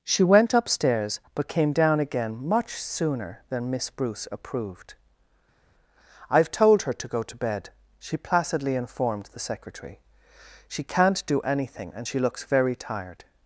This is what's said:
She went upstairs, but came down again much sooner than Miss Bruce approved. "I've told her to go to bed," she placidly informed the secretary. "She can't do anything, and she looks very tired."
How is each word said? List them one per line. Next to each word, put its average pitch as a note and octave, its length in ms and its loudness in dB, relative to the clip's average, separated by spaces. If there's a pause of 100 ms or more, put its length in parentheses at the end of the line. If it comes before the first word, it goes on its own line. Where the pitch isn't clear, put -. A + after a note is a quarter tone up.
She - 200 2
went G3+ 300 6
upstairs, A#2 640 2 (160)
but D3 120 -2
came D3+ 260 2
down D#3 260 4
again A#2+ 460 -4
much G#3+ 360 -2
sooner B2+ 680 -4
than B2 200 -4
Miss B2+ 200 -4
Bruce - 420 -6
approved. G#2 640 -8 (1300)
"I've D#3 220 4
told G#3+ 300 6
her C3 100 -4
to - 160 -8
go A#2 140 -2
to - 140 -10
bed," G#2+ 340 -4 (280)
she - 180 -8
placidly D3 600 -2
informed A#2+ 560 -4
the G#2+ 80 -18
secretary. - 600 -10 (680)
"She - 160 -8
can't F#3+ 420 2
do C#3+ 140 2
anything, B2+ 540 -4
and A#2 140 -8
she C3+ 120 -4
looks B2+ 260 -2
very C3 300 2
tired." F#2 500 -10 (200)